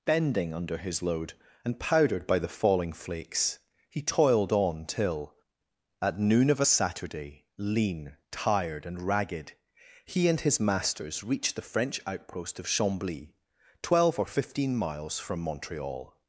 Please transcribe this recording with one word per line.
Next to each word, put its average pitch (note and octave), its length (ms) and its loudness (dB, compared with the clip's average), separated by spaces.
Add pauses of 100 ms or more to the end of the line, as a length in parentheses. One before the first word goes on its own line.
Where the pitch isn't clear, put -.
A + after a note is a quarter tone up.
Bending C#3 480 2
under E2 260 -4
his F2 260 -4
load, E2 300 -2 (300)
and A#2+ 160 -4
powdered C3 460 2
by F#2 140 4
the E2 80 -2
falling F#2 440 2
flakes, - 680 -6 (280)
he - 140 -8
toiled B2 500 4
on F2 360 0
till, E2 480 -2 (680)
at F#2+ 160 0
noon A2 320 6
of C#3+ 100 4
a C#3 60 2
Saturday, D#2 840 -2 (100)
lean, G2 580 -2 (160)
tired, F2 540 -2
and F2 160 -6
ragged, F2+ 520 -2 (520)
he F3 240 2
and E3 100 2
his - 180 2
masters F#2+ 640 -2
reached A#2 340 -2
the A2 60 -4
French - 460 -2
outpost F2+ 520 -8
of F2+ 60 -10
Chambly, F2+ 680 -2 (480)
twelve E3+ 360 4
or G2+ 80 2
fifteen C3+ 500 -2
miles D#2 440 -4
from F2 220 -6
Montreal. C#2+ 760 -6 (120)